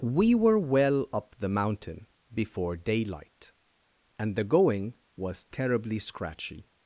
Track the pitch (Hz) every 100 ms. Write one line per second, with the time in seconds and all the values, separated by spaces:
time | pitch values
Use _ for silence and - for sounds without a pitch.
0 | 120 139 220 240 220 220 151 135 139 139
1 | - 107 - - 98 101 104 101 - 82
2 | - _ _ 113 107 - 87 87 95 113
3 | 107 80 - _ - _ _ _ _ _
4 | _ - 107 101 104 160 185 101 104 -
5 | _ - 92 90 - - 131 120 110 107
6 | - - 82 85 - 80 - _